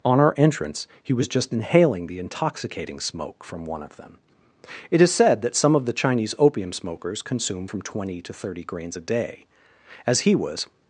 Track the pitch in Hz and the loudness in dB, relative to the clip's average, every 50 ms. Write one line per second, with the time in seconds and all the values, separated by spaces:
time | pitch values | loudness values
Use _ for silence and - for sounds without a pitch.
0 | _ 123 127 135 147 156 - - 143 160 143 - 156 - - - - _ - _ | _ 4 4 6 6 4 6 4 4 4 4 0 -8 -8 -8 -12 -14 _ -18 _
1 | _ - 131 117 117 - - 127 123 - 123 113 107 - - 170 175 151 107 87 | _ -4 -2 -2 -2 0 0 -2 -2 -2 -4 -6 -4 4 6 6 6 6 2 -2
2 | 87 82 90 90 90 98 - - 156 156 - - - 104 - 95 80 73 73 71 | -8 -10 -10 -10 -10 -10 -6 -4 -4 -4 -4 -6 -10 -8 -8 -10 -10 -10 -10 -10
3 | - - - 85 76 - - _ - - - 85 82 80 80 76 73 73 - - | -10 -10 -8 -8 -10 -10 -12 _ -16 -14 -12 -10 -8 -8 -8 -8 -10 -14 -16 -20
4 | - - 85 _ _ _ _ _ _ _ _ _ - - - - - - - 160 | -20 -20 -20 _ _ _ _ _ _ _ _ _ -20 -20 -18 -18 -6 0 4 6
5 | 175 170 - - 233 214 127 104 107 120 - - - 147 156 147 127 120 117 - | 6 6 6 4 6 4 4 2 0 -4 0 2 4 4 4 4 2 0 -2 0
6 | - 135 127 120 110 107 - - 147 147 - 113 95 90 87 - - 90 82 - | 0 0 0 0 -2 -4 0 4 4 4 4 2 -6 -6 -8 -8 -8 -8 -10 -6
7 | - 87 104 - - - 131 120 - - 98 90 92 92 - 98 90 - - 110 | -8 -8 -8 -8 -6 -6 -4 -4 -4 -4 -6 -6 -6 -6 -8 -8 -8 -6 -8 -6
8 | 95 95 90 87 - - 104 - - 101 90 87 82 - 95 85 82 85 85 87 | -6 -6 -8 -8 -10 -14 -14 -10 -10 -10 -8 -10 -10 -10 -10 -8 -8 -10 -10 -12
9 | 82 - 113 120 107 - - - _ _ _ _ _ _ _ _ _ - - - | -4 -2 -2 -2 -2 -4 -8 -14 _ _ _ _ _ _ _ _ _ -20 -20 -6
10 | - 120 127 - - 202 208 127 82 73 78 76 - _ _ _ _ | -2 0 0 2 4 4 4 4 2 -4 -6 -8 -10 _ _ _ _